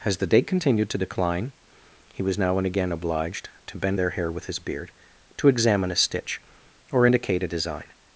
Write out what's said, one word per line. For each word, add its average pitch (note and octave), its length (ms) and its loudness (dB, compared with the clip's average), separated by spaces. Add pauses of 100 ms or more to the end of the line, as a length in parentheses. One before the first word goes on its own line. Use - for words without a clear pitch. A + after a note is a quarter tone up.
As G2+ 140 0
the F#2+ 100 0
day A2 140 6
continued A#2+ 480 0
to - 80 -4
decline, F#2 540 -2 (600)
he G2 100 -6
was F#2 140 0
now F#2 200 2
and F#2+ 80 0
again F#2 260 0
obliged E2 580 -4 (180)
to - 100 -14
bend G2 220 -2
their F2+ 160 0
hair E2+ 200 -2
with E2+ 160 -8
his F2 120 -8
beard, D2+ 320 -8 (460)
to - 100 2
examine A2 440 4
a - 40 -4
stitch, - 460 -4 (500)
or B2 160 4
indicate A#2+ 380 2
a F2+ 40 -2
design. E2 380 -4 (300)